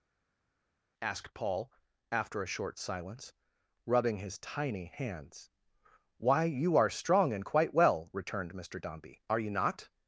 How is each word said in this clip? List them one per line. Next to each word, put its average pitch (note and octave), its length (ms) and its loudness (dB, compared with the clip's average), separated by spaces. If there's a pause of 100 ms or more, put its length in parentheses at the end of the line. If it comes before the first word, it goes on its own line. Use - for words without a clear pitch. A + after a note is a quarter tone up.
(1040)
asked G#2 320 -6
Paul, G#2 360 -4 (400)
after A2 320 -2
a F#2 60 -6
short - 300 -6
silence; F#2 560 -8 (500)
rubbing A#2 320 4
his F#2+ 220 -8
tiny A2 480 -6
hands. F2 640 -10 (680)
"Why, C3+ 260 4
you D#3+ 320 2
are A2+ 120 8
strong E3+ 440 2
and G2 120 -4
quite D3+ 300 2
well," A2+ 380 6
returned F#2 420 -4
Mister F#2 240 -8
Dombey. D#2+ 500 -10
"Are A2+ 120 2
you G#2+ 100 -4
not?" G2+ 400 -2 (180)